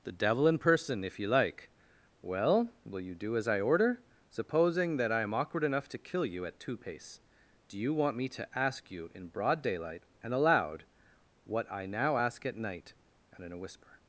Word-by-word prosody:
"The - - -8
devil 110 - +3
in 160 0 +5
person, 160 - +3
if 95 - -7
you 100 - -3
like. 130 +3 +2 0.5
Well, 215 - +2
will 95 - -8
you 90 -1 -9
do 105 +6 -3
as 115 0 -2
I 105 - +3
order? 240 - +3 0.3
Supposing 170 0 +2
that 120 -3 +1
I 115 0 +3
am 105 -1 -3
awkward 150 +6 -1
enough 140 -1 0
to - - -8
kill 180 -1 -3
you 90 0 -6
at - - -10
two - - -7
pace, - - -13 0.5
do 100 - -13
you 125 +9 -1
want 145 -5 +1
me 130 +1 -2
to 130 - -9
ask 135 0 -1
you 85 -2 -11
in 90 -1 -13
broad 85 - 0
daylight - - -4 0.2
and 115 - -5
aloud 130 - +3 0.6
what 115 +2 -4
I 95 -1 -6
now 120 +10 +1
ask 120 +2 -1
at 130 - -4
night 100 -6 -8 0.4
and - - -16
in 85 - -12
a 90 - -11
whisper? 95 +1 -15
120 Hz, 205 wpm, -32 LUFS, 95-150 Hz, 0.6 s, in